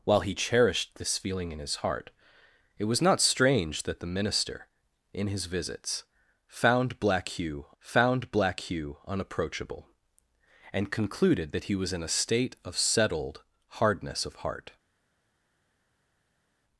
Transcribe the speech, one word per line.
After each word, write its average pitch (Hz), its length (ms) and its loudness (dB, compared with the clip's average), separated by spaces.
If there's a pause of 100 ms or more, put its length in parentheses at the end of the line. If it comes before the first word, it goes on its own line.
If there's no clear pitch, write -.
While 104 180 6
he 95 120 -4
cherished - 600 2
this - 220 -4
feeling 92 340 -4
in 76 80 -8
his 73 180 -6
heart, 85 320 -4 (680)
it 104 80 -2
was 117 160 0
not 170 200 4
strange 117 640 2
that 85 160 -4
the - 80 -6
minister 98 600 -2 (460)
in 104 140 -2
his 98 180 -4
visits 85 600 -6 (420)
found 123 520 2
Black 95 300 2
Hugh 76 380 -6 (120)
found 127 520 2
Black 95 300 2
Hugh 76 480 -6
unapproachable, - 800 -6 (840)
and 98 200 -2
concluded 104 640 2
that - 120 -4
he 104 120 -2
was 92 160 -2
in 87 100 -4
a 80 60 -6
state - 560 0
of 90 120 -8
settled 85 680 0 (260)
"hardness 78 580 0
of 76 100 -12
heart." - 360 -8 (2000)